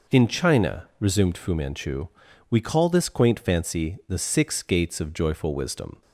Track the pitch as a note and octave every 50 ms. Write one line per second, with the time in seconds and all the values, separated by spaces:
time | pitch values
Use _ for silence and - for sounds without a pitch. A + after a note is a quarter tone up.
0 | _ _ - C3 A#2+ - - - - F3 D#3 A#2+ F#2+ C2 G1+ E2+ - _ _ _
1 | G#2+ G2+ F2 G#2 G2 F2+ E2+ - - - F2 D#2+ C#2+ C2+ C#2 - - D2 C2+ C2+
2 | E2+ - _ _ _ - - _ _ _ A#2+ A2+ - - - D#3+ E3+ F3 E3+ F3+
3 | - - _ - B2 A#2+ A2 - - - F2+ E2+ E2 - - E2+ D#2+ D#2+ F#2+ -
4 | _ - F#2 F2 - - - D#3 D3+ - - - - - G2+ F2 E2+ E2 - -
5 | E2+ D2+ D#2+ - E2+ D#2 D2+ - - D#2 C#2+ C#2 C2+ - - - E2 G1+ - _
6 | _ _